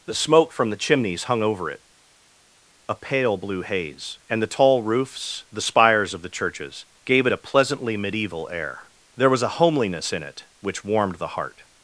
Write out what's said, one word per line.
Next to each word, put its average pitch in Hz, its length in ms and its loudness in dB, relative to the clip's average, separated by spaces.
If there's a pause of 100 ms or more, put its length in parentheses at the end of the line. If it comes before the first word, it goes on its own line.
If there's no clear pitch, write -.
The - 60 -8
smoke 156 380 4
from 117 200 0
the 101 60 -4
chimneys 117 480 0
hung 117 180 0
over 95 260 -2
it, - 120 -12 (1080)
a 107 60 -4
pale 127 420 0
blue 95 240 -4
haze; 85 580 -6 (100)
and 113 120 0
the 107 60 2
tall 135 360 4
roofs, 120 680 -4
the 107 100 -8
spires 107 520 4
of 85 100 -12
the 90 60 -12
churches, 82 560 -8 (200)
gave 127 220 2
it 120 80 2
a 95 40 0
pleasantly 131 600 0
medieval 101 560 -4
air. 76 380 -8 (260)
There 131 140 4
was 123 120 2
a 113 60 0
homeliness 120 640 0
in 85 100 -6
it 69 220 -16 (160)
which 98 240 -6
warmed 101 320 0
the 82 120 -6
heart. - 360 -8 (180)